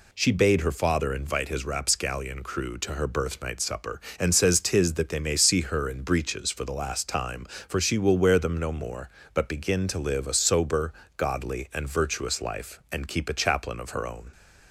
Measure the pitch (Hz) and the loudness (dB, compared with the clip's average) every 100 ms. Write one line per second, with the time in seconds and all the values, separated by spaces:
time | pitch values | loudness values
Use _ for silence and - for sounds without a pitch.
0 | - - - 95 101 95 82 - 85 78 | -16 0 2 6 6 6 2 2 2 2
1 | 71 67 69 69 69 73 71 71 71 - | 0 -4 -2 -2 -2 -4 -4 -4 0 0
2 | 69 67 65 65 65 - 65 58 - 71 | -2 -4 -8 -10 -8 -6 -6 -6 -6 -2
3 | 71 71 67 - 64 58 - - - - | 0 0 -2 -4 -8 -6 -6 -4 -8 -10
4 | - - 90 87 92 85 - 104 87 78 | -12 -2 2 4 6 4 4 4 4 0
5 | 80 76 76 73 - 95 73 78 69 65 | -2 -2 -2 4 4 4 0 -2 -2 -6
6 | 67 85 73 - - - 67 67 73 64 | 2 2 2 -4 -6 -6 -6 -4 -4 -6
7 | - 76 64 62 60 - - 95 - 113 | -4 -4 -4 -8 -12 -16 -4 0 0 2
8 | 98 92 92 92 85 82 80 80 60 62 | 4 6 6 6 4 -2 -2 -4 -6 -8
9 | 62 - - - 73 73 76 95 95 85 | -10 -16 -4 -2 -2 -4 0 0 0 -2
10 | 73 69 67 64 - 85 78 78 80 - | -2 -2 0 0 4 4 4 0 0 -8
11 | - - 76 65 64 64 64 80 71 78 | -18 -4 -2 -2 -4 -6 -6 -6 -2 0
12 | 76 - 62 - 58 52 - - _ 76 | 0 -2 -4 -4 -4 -6 -10 -18 _ -8
13 | 69 - 67 - - 67 - 60 60 - | -4 -4 -2 0 2 0 -2 -8 -6 -6
14 | 60 58 58 - - - - | -6 -8 -14 -20 -20 -20 -20